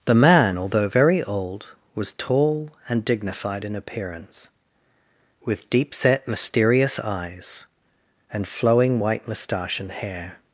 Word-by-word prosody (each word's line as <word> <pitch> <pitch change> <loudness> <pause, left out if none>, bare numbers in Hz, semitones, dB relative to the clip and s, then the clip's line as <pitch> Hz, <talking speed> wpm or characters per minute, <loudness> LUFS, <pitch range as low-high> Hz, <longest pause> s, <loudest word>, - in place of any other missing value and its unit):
The 120 - +5
man, 120 - +7
although 100 +3 0
very 150 - +4
old, 100 -1 -6 0.3
was - - -6
tall 150 +3 0 0.2
and 115 -2 -1
dignified 100 -3 -3
in 105 0 -6
appearance, 95 -4 -10 1.0
with - - -4
deep 130 +4 +1
set, 135 0 +2
mysterious 120 +3 +2
eyes, 90 -4 -8 0.7
and 100 -3 -4
flowing 120 +4 +3
white 110 +1 -2
moustache - - -4
and 95 -1 -10
hair. 90 -2 -9
110 Hz, 125 wpm, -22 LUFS, 95-125 Hz, 1.0 s, man